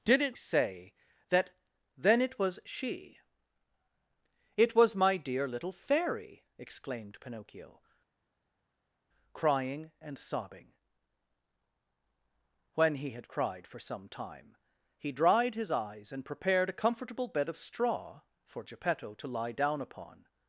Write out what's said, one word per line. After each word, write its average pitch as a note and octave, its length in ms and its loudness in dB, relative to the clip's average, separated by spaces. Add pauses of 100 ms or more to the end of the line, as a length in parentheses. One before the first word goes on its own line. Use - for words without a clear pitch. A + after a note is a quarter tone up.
"Did B3 160 6
it C4+ 160 0
say G2 600 -2 (340)
that? F3+ 240 2 (440)
Then G#3 240 6
it B3+ 200 -2
was F#3 240 0
she! - 560 -8 (1400)
It A#3 180 6
was A3+ 220 8
my F#3+ 200 6
dear C#3 300 0
little B2+ 240 -4
Fairy," A#3+ 760 -2 (140)
exclaimed A#2 640 -8
Pinocchio, G#2+ 640 -14 (1500)
crying C#3+ 600 0 (100)
and D3 160 -10
sobbing. G2 580 -8 (2000)
When D#3+ 220 4
he C3+ 160 -6
had A#2 180 -12
cried G2 360 -2
for A#2 140 -14
some G2+ 300 -6
time C#2+ 480 -12 (400)
he C#3+ 160 -6
dried G#3 420 4
his G#3 160 -4
eyes G#2+ 400 -4
and C3+ 140 -8
prepared F#3 420 2
a F#3+ 100 -8
comfortable A#3+ 520 -2
bed C#3+ 180 0
of D#3 80 -6
straw B2+ 640 -2 (240)
for - 180 -8
Geppetto A#2 520 -4
to C#3 140 -10
lie A#2+ 260 -4
down C#3+ 260 0
upon. - 480 -12 (220)